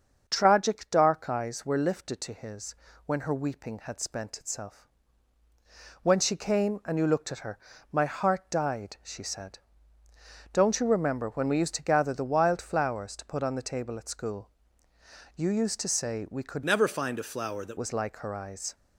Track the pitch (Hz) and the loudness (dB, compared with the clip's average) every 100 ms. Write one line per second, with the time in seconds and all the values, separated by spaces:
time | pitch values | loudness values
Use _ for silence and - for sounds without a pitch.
0 | _ _ _ - 196 208 208 208 - 170 | _ _ _ 6 8 8 4 -4 2 6
1 | 156 156 - 120 117 117 135 139 151 190 | 6 4 -2 -4 -4 -6 -2 2 2 -2
2 | - 120 - 110 113 104 - - - - | -8 -8 -8 -10 -12 -12 -14 -16 -20 -18
3 | - 147 139 139 143 135 123 110 - 113 | -4 -4 -2 -2 -2 -4 -10 -10 -10 -8
4 | - 117 107 - - - 101 - _ _ | -8 -6 -8 -10 -10 -10 -10 -16 _ _
5 | _ _ _ _ _ _ _ - - - | _ _ _ _ _ _ _ -20 -20 -2
6 | 175 185 - 190 - 208 202 208 - 160 | 4 4 2 -4 0 2 2 -2 -4 0
7 | 160 156 - 127 110 101 - - _ 156 | 2 2 0 -10 -10 -12 -16 -20 _ 0
8 | 247 - 190 185 _ 165 147 120 101 - | 0 2 2 2 _ -2 0 -2 -8 -16
9 | - - 98 - 95 - _ _ _ _ | -16 -12 -10 -10 -12 -16 _ _ _ _
10 | _ - - - - 180 208 214 233 214 | _ -20 -20 -20 -4 4 4 4 2 4
11 | 156 127 113 - 135 147 165 - 147 151 | 2 0 -2 -2 0 2 0 -2 2 4
12 | 143 131 131 151 170 175 - 165 139 113 | 4 -2 0 4 4 2 -2 0 0 -2
13 | 101 - - 147 135 131 123 127 117 113 | -8 -14 -8 -4 -2 -4 -4 -6 -6 -8
14 | - - 117 104 - _ _ _ _ _ | -10 -6 -6 -6 -12 _ _ _ _ _
15 | - - - - 170 214 220 - 190 - | -20 -20 -20 -4 0 2 0 -2 -2 -2
16 | 120 113 - 135 - 143 143 208 202 - | -2 -4 -6 -8 -6 -4 2 4 4 2
17 | 135 113 - 123 113 104 98 113 120 113 | -4 -4 -6 -6 -4 -6 -8 -8 -4 -2
18 | 107 - 107 101 98 95 - - _ | -4 -6 -8 -8 -10 -10 -10 -12 _